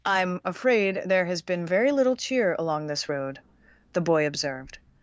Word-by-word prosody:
"I'm 185 -2 +1
afraid 195 +1 +1
there 185 -1 +3
has 175 -2 -4
been 180 -1 -3
very 190 +11 +3
little 260 -2 +3
cheer 245 -8 0
along 155 -2 -3
this 145 0 -3
road," 135 -1 -5 0.5
the 180 - -1
boy 165 -2 +3
observed. 140 -3 -5
180 Hz, 165 wpm, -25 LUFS, 150-195 Hz, 0.5 s, there